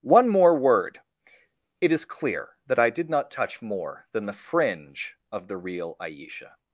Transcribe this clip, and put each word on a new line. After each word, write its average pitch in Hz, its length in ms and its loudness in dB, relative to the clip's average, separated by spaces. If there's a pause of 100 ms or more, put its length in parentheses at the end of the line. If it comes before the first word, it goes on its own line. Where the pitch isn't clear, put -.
One 220 260 6
more 180 280 6
word. 123 420 2 (800)
It 165 120 2
is 160 140 0
clear - 480 -6 (140)
that 131 120 0
I 117 100 4
did 156 220 -4
not 147 200 -2
touch - 300 -6
more 92 520 -10
than 107 120 -4
the 101 80 -8
fringe 90 840 -4 (140)
of 92 180 -10
the 98 100 -8
real 87 420 -10
Ayesha. 78 560 -16 (180)